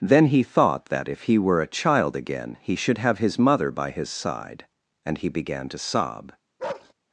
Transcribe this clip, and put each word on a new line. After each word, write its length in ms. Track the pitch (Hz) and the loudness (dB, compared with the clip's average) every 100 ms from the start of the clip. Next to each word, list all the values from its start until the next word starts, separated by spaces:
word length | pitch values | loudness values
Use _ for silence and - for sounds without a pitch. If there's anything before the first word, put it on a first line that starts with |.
Then 240 | 95 143 151 | 6 6 6
he 140 | 135 | 4
thought 440 | 117 - 117 69 | 2 2 2 0
that 220 | _ 67 69 | _ -4 -4
if 160 | 69 | -6
he 140 | - 110 | 2 4
were 240 | 95 85 | 4 2
a 60 | 78 | 0
child 480 | - 165 139 76 | -2 2 2 2
again 420 | 69 62 67 60 - | -4 -6 -8 -8 -10
he 160 | - | -6
should 220 | 90 - 113 | -2 0 0
have 220 | 120 104 | 0 0
his 180 | 110 - | 0 2
mother 320 | 127 139 73 | 2 4 0
by 220 | 62 69 | -4 -6
his 180 | 76 71 | -6 -8
side, 560 | - 95 60 - - - _ _ _ | -6 -6 -6 -12 -18 -20 _ _ _
and 140 | 80 80 | -8 -4
he 100 | 87 | -4
began 400 | 82 73 69 65 | -4 -6 -8 -8
to 100 | 71 | -10
sob. 540 | - 117 71 53 - _ _ _ - - _ _ _ | -4 -2 -2 -8 -16 _ _ _ -10 -10 _ _ _